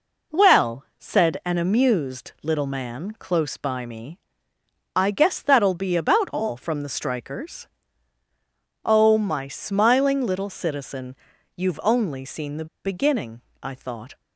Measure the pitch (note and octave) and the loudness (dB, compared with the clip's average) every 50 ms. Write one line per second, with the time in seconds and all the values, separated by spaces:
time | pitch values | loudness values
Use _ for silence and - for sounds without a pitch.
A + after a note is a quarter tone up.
0 | _ _ _ _ _ _ - D#4+ G#4 F#4+ D4 F#3 C3 A#2 A#2 C3+ _ _ _ _ | _ _ _ _ _ _ 2 6 8 8 8 6 4 2 -4 -8 _ _ _ _
1 | - - - G#3 F3 E3 - - _ F3+ F3 F3 E3+ F3+ G3+ A#3 C4+ C4 A3+ F3 | -18 0 4 4 4 4 2 -2 _ -2 0 0 0 2 2 4 4 4 4 2
2 | C#3+ C3 C3 B2+ _ - _ _ - D3+ D#3+ D3+ C#3+ C#3 C#3 C3+ B2+ A#2+ A#2+ B2+ | 0 -4 -8 -10 _ -18 _ _ -4 -2 -2 0 0 -2 -4 -4 -4 -6 -6 -6
3 | E3+ G#3 A3 _ - - F3+ E3 D#3 C#3 - - - C#3 B2+ B2+ B2 A#2+ A#2 A2+ | -8 -10 -10 _ -4 0 0 0 0 -2 -6 -6 -4 -4 -4 -4 -6 -8 -8 -10
4 | A#2 C3+ F3 _ _ _ _ _ _ _ _ _ _ _ _ _ _ _ _ F#3 | -10 -12 -14 _ _ _ _ _ _ _ _ _ _ _ _ _ _ _ _ 0
5 | F#3+ G3+ G3 - D4 F#4+ - - - - C#4 A#3+ G#3 F#3+ F3+ E3+ G3 F#3 F3 E3+ | 0 0 2 2 2 2 2 -2 2 4 4 4 4 2 0 0 -2 -2 0 0
6 | D#3 A3+ E4 A4+ G#4 - - G3+ A3 A3 A#2+ - - - D#3 D3 C#3+ C#3+ - - | 2 2 2 2 2 -2 -4 -4 -2 -4 -4 -6 -4 -4 -4 -4 -4 -6 -6 -4
7 | - C#3 B2+ B2 - - C3+ F3+ D4 - - - - _ _ _ _ _ _ _ | -4 -2 -4 -4 -6 -8 -8 -8 -8 -10 -14 -18 -18 _ _ _ _ _ _ _
8 | _ _ _ _ _ _ _ _ _ _ _ _ _ _ _ _ _ G#3 A3 G#3+ | _ _ _ _ _ _ _ _ _ _ _ _ _ _ _ _ _ 2 4 6
9 | A3 A3 A3 A3 G#3+ F#3+ D#3 C#3+ C#3 C#3+ - - - - G3+ G3 G#3 A#3 B3 C4 | 6 6 4 4 2 0 -2 -4 -4 -8 -10 -12 -8 -4 0 2 4 4 4 4
10 | C#4 C#4 C#4 C#4 C4 G#3+ F#3 F#3 G3 G3+ - - - E3 C#3+ C#3+ C3+ - - C3 | 4 2 2 0 0 0 -2 -2 -4 -8 -6 -4 -4 -2 -2 -4 -8 -8 -8 -8
11 | B2+ B2+ B2+ _ _ _ _ _ _ _ _ - F3+ F#3 D3+ - - G#3 A#3+ B3 | -8 -10 -12 _ _ _ _ _ _ _ _ -2 -2 -2 -2 0 0 2 2 2
12 | A3 E3+ C#3 C3 C3 - - - D3+ C#3+ D3 D#3 D#3+ D#3+ _ _ _ G3 F#3 F3+ | 0 -2 -4 -8 -10 -10 -8 -8 -6 -6 -6 -6 -8 -10 _ _ _ -6 -4 0
13 | C4+ D4 C#4+ G#3+ C3+ A2+ A2+ A#2+ _ _ _ _ - C3 C3+ - - C3 A#2+ A2+ | 0 2 2 0 -2 -6 -10 -16 _ _ _ _ -10 -10 -10 -8 -8 -8 -8 -8
14 | A2+ C3 - _ _ _ _ | -10 -14 -18 _ _ _ _